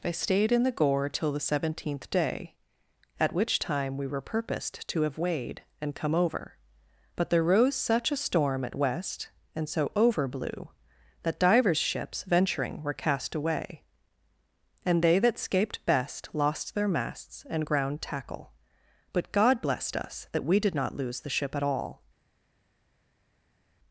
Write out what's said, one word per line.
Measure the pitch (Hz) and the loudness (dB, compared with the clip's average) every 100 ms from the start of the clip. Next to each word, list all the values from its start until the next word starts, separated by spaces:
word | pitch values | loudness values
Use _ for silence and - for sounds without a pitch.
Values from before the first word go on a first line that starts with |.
I | - | -4
stayed | 170 - 190 214 | -4 0 2 4
in | 240 | 4
the | 254 | 2
Gore | 254 147 139 143 | 2 2 4 0
till | - 151 | 0 -2
the | 147 | -2
seventeenth | - 147 165 156 151 143 - | 0 0 0 -2 -4 -6 -2
day, | 185 147 - - _ _ _ _ _ _ - | 0 0 -2 -10 _ _ _ _ _ _ -2
at | 160 | 0
which | 170 214 - | 0 0 -2
time | - 143 135 135 | -2 -2 -2 -4
we | 139 | -4
were | 139 | -4
purposed | - 220 226 110 - - - | -2 -4 -2 -4 -6 -10 -6
to | 170 | 0
have | 151 143 | 0 0
weighed | 180 156 123 - _ _ | -2 -2 -4 -10 _ _
and | 147 | -6
come | - 151 | -2 0
over, | 160 175 - - - _ _ _ _ _ | 2 2 0 -8 -20 _ _ _ _ _
but | - 170 | -4 2
there | 170 | 4
rose | 165 196 254 | 6 6 4
such | - - 233 - | 2 0 0 0
a | - | -4
storm | - 170 143 131 | 0 2 2 0
at | 131 | -2
west, | - 135 139 - - - _ _ | 0 0 0 -4 -8 -12 _ _
and | 160 156 | -6 -2
so | - 147 | 0 0
over | 202 233 220 135 | 4 4 4 -2
blew, | 131 - - - _ _ _ - _ | -2 -6 -6 -12 _ _ _ -20 _
that | 165 - | -4 2
divers | 180 226 233 156 | 6 6 4 0
ships | - 127 139 - | -2 -4 -6 -8
venturing | - 180 190 - 123 - | 2 4 4 0 -4 -4
were | 147 | -6
cast | 143 160 139 - | -2 0 0 -2
away, | 151 156 156 - - _ _ _ _ _ _ _ _ _ _ | -4 -2 -2 -4 -12 _ _ _ _ _ _ _ _ _ _
and | 185 170 | 2 4
they | 165 180 | 6 6
that | 233 220 | 4 0
scaped | - 185 214 - | -2 0 0 -2
best | - 139 135 - - | 0 0 0 -10 -8
lost | 151 147 151 - | 0 0 0 -6
their | 208 208 | -2 0
masts | 151 120 131 - - 285 | 0 -2 -8 -16 -18 -4
and | 170 151 | -4 0
ground | 147 135 147 | 0 0 -4
tackle, | - 143 - - - _ _ _ _ _ _ | -6 -8 -6 -10 -12 _ _ _ _ _ _
but | 180 - | -4 0
God | 208 226 262 | 2 4 4
blessed | 147 127 - - | 0 -2 -2 -6
us | - - - | -6 -12 -6
that | 156 | -4
we | 147 202 | 2 2
did | 196 | 2
not | 147 127 | 0 -4
lose | - 127 123 | -4 -6 -6
the | 139 | -6
ship | - 139 147 | -4 -4 -2
at | |
all. | 143 131 139 - _ _ _ _ _ _ _ _ _ _ _ _ _ _ _ _ _ _ _ | -2 -2 -4 -10 _ _ _ _ _ _ _ _ _ _ _ _ _ _ _ _ _ _ _